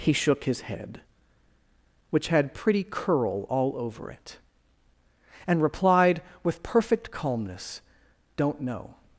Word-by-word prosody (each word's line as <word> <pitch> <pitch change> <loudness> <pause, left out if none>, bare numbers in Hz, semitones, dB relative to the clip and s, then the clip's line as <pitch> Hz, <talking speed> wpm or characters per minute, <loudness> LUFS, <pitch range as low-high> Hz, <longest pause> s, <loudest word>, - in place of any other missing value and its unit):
He 155 - +3
shook 145 -1 +2
his 130 -2 -1
head, - - -11 1.1
which 155 0 0
had 145 -5 +2
pretty 210 -3 +2
curl 100 - -1
all 130 +1 +1
over 115 -2 -8
it, - - -17 1.1
and 175 -3 +2
replied 180 +1 +5 0.2
with 170 -1 -2
perfect 230 -1 +1
calmness: 115 - -6 0.6
"Don't 145 0 -1
know." 125 -6 -7
155 Hz, 120 wpm, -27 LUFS, 130-180 Hz, 1.1 s, replied